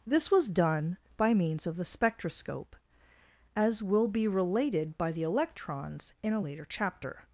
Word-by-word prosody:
This 300 - +3
was 380 -4 +6
done 165 -2 +2 0.2
by 220 +1 +5
means 160 -7 +1
of 170 -2 -3
the 180 0 -4
spectroscope, 225 -5 -2 0.8
as 215 +1 +2
will 210 +3 +3
be 220 0 0
related 190 - 0
by 165 -2 -1
the 165 0 -4
electrons 160 - -3
in 215 0 0
a 220 - 0
later 150 -4 -6
chapter. - - -3
190 Hz, 155 wpm, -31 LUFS, 160-225 Hz, 0.8 s, was